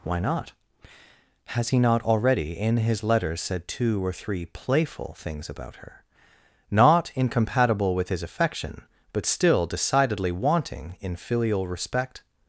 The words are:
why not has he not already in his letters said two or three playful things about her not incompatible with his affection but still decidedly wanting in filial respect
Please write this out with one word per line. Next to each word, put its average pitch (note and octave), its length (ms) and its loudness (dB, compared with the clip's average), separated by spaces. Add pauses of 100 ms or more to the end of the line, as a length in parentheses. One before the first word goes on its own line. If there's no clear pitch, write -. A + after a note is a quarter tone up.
why F2 160 -2
not B2 340 -4 (920)
has A#2+ 240 -4
he B2+ 100 4
not A#2 240 4
already G#2+ 540 2
in A2+ 200 2
his A2 260 0
letters G#2 380 0
said F2+ 260 -4
two A2 380 -2
or F#2 80 -2
three F#2 320 -6
playful - 720 -4
things D2+ 320 -8
about B1+ 280 -12
her - 260 -20 (680)
not C#3 440 6
incompatible A#2 800 2
with F2+ 140 -2
his E2+ 140 -2
affection - 600 -4 (280)
but G#2 140 -2
still A#2+ 400 2
decidedly G2+ 680 0
wanting G#2 680 -2
in F2+ 140 -4
filial G#2+ 520 0
respect - 560 -6 (240)